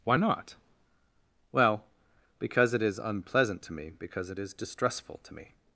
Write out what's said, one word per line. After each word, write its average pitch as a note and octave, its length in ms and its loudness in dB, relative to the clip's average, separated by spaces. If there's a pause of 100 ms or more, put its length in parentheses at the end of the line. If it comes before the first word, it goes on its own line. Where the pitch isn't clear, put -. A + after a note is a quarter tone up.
"Why A#2+ 140 4
not?" - 380 0 (960)
"Well, A2+ 340 2 (540)
because A#2+ 340 4
it A2+ 80 2
is G#2 160 2
unpleasant A2 640 0
to - 100 -12
me D#2 180 -10
because F2+ 380 -8
it F#2 100 -8
is G2 140 -8
distressful - 720 -4
to - 100 -18
me." - 220 -16 (200)